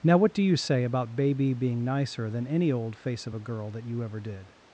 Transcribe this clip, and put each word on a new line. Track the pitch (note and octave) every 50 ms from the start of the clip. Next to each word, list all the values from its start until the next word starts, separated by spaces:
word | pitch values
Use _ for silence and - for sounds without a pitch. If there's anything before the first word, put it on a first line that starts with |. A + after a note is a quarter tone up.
| -
Now | D#3+ F3
what | F3 G#3 G#3+ -
do | G#3
you | G3 F#3+ F3
say | C3+ - - C#3+ B2+ B2
about | A#2+ B2 B2+ B2 A#2 A#2
Baby | B2+ C#3 C#3+ C#3 C3+ C#3 C3+ C3
being | A#2+ B2+ B2+ A#2+ A#2+ A#2+
nicer | B2+ C3+ C#3+ C#3 C3 - - A2+ A2
than | G#2+ A#2+ A#2+
any | C3+ D3+ E3+ F3+ D#3
old | C3 A#2+ A2+ A2+ G#2+
'Face | - - C3 B2 A#2 -
of | A#2+ G#2+
a | A2
Girl' | G#2+ A2 A#2 A2 G#2+ G#2+
that | G#2+ A2+ A#2
you | A#2 A#2 A#2+
ever | A#2 A2 G#2+ A2
did?" | G#2 A2 G2+ F#2+ F#2+ - - _ _ _